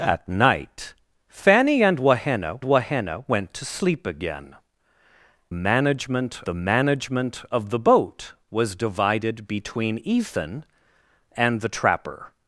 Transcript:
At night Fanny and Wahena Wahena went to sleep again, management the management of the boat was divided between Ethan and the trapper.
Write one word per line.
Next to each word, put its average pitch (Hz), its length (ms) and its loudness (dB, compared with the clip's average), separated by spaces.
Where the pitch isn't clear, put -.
At 95 260 -2
night 92 680 0
Fanny 247 560 4
and 190 160 4
Wahena 120 640 0
Wahena 123 640 0
went 101 260 -2
to - 140 -12
sleep 180 400 -2
again, 73 480 -8
management 127 920 0
the 87 100 -4
management 127 960 -2
of 110 220 -4
the 117 80 -2
boat 147 540 2
was 107 240 -2
divided 107 720 -2
between 110 500 -4
Ethan 151 680 -4
and 120 240 2
the 110 100 -4
trapper. - 640 -2